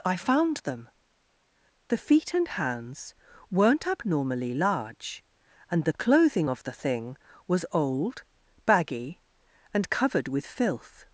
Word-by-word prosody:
I 185 0 +1
found 290 - +2
them. 120 - -8 1.0
The 235 - +2
feet 305 +7 +3
and 350 -1 +2
hands 125 - -5 0.4
weren't 220 - +4
abnormally 140 - -1
large, 155 - -2 0.5
and 165 -2 0
the 160 - +2
clothing 260 - +4
of 130 - -4
the 130 - -8
thing 125 -2 -4 0.3
was 180 -1 0
old, 155 - -1 0.4
baggy, 160 - +2 0.5
and 205 -2 0
covered 265 - +1
with 140 +1 -3
filth. 245 - -4
175 Hz, 125 wpm, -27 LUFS, -, 1.0 s, weren't